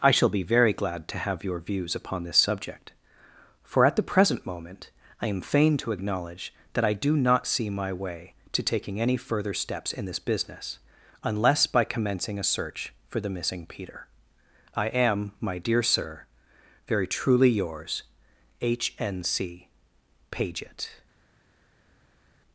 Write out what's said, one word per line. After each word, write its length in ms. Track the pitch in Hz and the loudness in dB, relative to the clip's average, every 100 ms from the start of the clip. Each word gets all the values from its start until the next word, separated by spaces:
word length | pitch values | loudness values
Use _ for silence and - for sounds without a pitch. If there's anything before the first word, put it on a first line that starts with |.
I 80 | 139 | 6
shall 180 | 127 117 | 6 4
be 140 | 98 | 2
very 300 | 87 117 117 | 2 6 6
glad 340 | - 95 87 80 | 4 -2 -4 -8
to 100 | 95 | -6
have 240 | 104 95 | -4 -4
your 160 | 95 87 | -4 -6
views 360 | 82 98 85 | -2 -4 -2
upon 280 | - - 92 | -6 -6 -6
this 140 | 87 - | 0 0
subject, 540 | - 104 - - - _ _ _ - - - _ | 0 -2 -6 -12 -20 _ _ _ -20 -20 -20 _
for 240 | _ 135 | _ 4
at 100 | 127 | 6
the 80 | - | 4
present 420 | 160 - 196 135 | 2 4 4 2
moment 440 | - 90 82 95 - _ - - | -4 -8 -10 -16 -20 _ -20 -6
I 60 | 113 | -2
am 140 | 98 | -2
fain 360 | - 147 156 147 | 2 4 6 4
to 140 | - | -2
acknowledge 640 | 98 101 92 87 90 - _ _ | -4 -2 -4 -6 -10 -14 _ _
that 120 | - | 0
I 80 | 110 | 0
do 220 | 101 143 | 0 0
not 300 | 156 127 123 | 2 4 2
see 240 | - - 107 | 2 -4 -2
my 240 | 98 95 | -2 -4
way 400 | 92 95 85 87 _ - | -4 -6 -8 -14 _ -6
to 100 | - | -4
taking 360 | - 113 - 101 | -2 -2 -2 -2
any 160 | 117 | 0
further 380 | 123 - 107 101 | 0 -2 -2 -2
steps 400 | 92 - 87 - | -4 -6 -6 -6
in 120 | - | -6
this 140 | 98 - | -6 -4
business, 600 | - 107 - 85 - - _ _ - _ | -2 -2 -2 -8 -12 -14 _ _ -20 _
unless 440 | 120 107 117 151 - | -2 4 4 4 4
by 160 | 123 | 4
commencing 560 | 113 117 104 95 - 101 | 2 -2 -2 -2 -4 -4
a 40 | |
search 500 | 95 - 80 - - - _ | -2 -2 -4 -8 -12 -14 _
for 120 | 113 | -4
the 100 | 98 | -4
missing 380 | 92 - 92 82 | -4 -4 -6 -10
Peter. 400 | - 92 - - _ _ _ _ _ _ | -12 -12 -14 -20 _ _ _ _ _ _
I 120 | - 107 | -4 -2
am, 460 | 123 123 101 104 - | 2 2 2 -2 -4
my 200 | 104 90 | -4 -4
dear 240 | 113 117 | 2 2
Sir, 420 | 113 - 80 78 - _ _ _ _ _ - | 2 0 -2 -10 -18 _ _ _ _ _ -2
very 180 | 107 | 0
truly 440 | 92 - - 123 127 | 0 -2 2 6 6
yours, 540 | 110 85 78 78 - - _ _ _ _ _ | 4 -2 -6 -8 -10 -10 _ _ _ _ _
H 360 | 120 120 - - | -2 -2 -4 -4
N 260 | 110 92 | -4 -4
C 440 | 87 - 92 87 _ _ _ _ _ _ _ | -4 -4 -6 -8 _ _ _ _ _ _ _
PAGET. 720 | - 98 - - - - - _ _ _ _ _ _ _ _ _ _ _ _ _ _ _ | -4 -4 -4 -12 -12 -14 -14 _ _ _ _ _ _ _ _ _ _ _ _ _ _ _